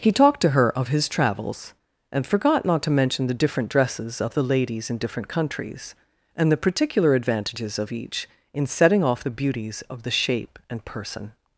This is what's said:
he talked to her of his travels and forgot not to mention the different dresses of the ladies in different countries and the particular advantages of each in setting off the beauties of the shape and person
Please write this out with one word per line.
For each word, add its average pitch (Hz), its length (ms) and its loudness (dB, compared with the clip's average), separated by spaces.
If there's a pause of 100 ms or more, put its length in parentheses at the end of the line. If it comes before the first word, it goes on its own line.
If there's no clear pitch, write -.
he 220 100 6
talked 277 300 4
to 165 80 4
her 131 260 4
of 127 120 -2
his 151 200 0
travels 110 680 -2 (360)
and 135 140 -2
forgot 285 400 2
not 170 160 2
to - 80 -4
mention 135 380 2
the 123 80 -2
different 127 340 0
dresses 117 500 0
of 117 140 -2
the 147 80 0
ladies 123 480 0
in 117 80 -2
different 113 300 -6
countries - 680 -6 (420)
and 160 160 4
the 151 60 6
particular 185 560 2
advantages 117 640 -2
of 107 140 -4
each - 360 -8 (240)
in 143 140 -2
setting 175 380 4
off 123 200 0
the - 80 -4
beauties 120 600 -4
of 123 140 -12
the 123 80 -4
shape - 460 -4 (120)
and 117 160 -8
person 107 480 -10 (240)